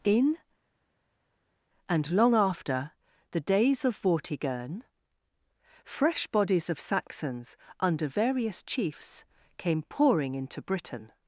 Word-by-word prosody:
In, 255 +10 +4 1.5
and 160 -4 +1
long 230 +6 +6
after, 165 - +1 0.4
the 170 - -1
days 235 - +3
of 245 -5 +1
Vortigern, 150 - -2 1.0
fresh 315 +4 +1
bodies 195 -5 +2
of 170 - -3
Saxons, 125 -5 -2 0.2
under 165 -5 +1
various 225 - 0
chiefs, 180 - -3 0.3
came 160 -3 -1
pouring 160 - +3
into 135 0 -6
Britain. 125 - -5
180 Hz, 100 wpm, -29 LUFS, 150-225 Hz, 1.5 s, long